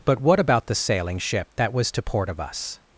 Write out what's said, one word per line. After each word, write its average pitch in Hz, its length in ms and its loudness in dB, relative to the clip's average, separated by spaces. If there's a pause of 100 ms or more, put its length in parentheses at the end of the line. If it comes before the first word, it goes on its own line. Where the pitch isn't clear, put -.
But 131 180 2
what 165 180 6
about 139 280 2
the - 80 -2
sailing 90 440 -2
ship 95 360 -4
that 113 180 0
was 123 200 0
to - 80 -2
port 104 300 -2
of 80 100 -8
us? - 400 -10 (200)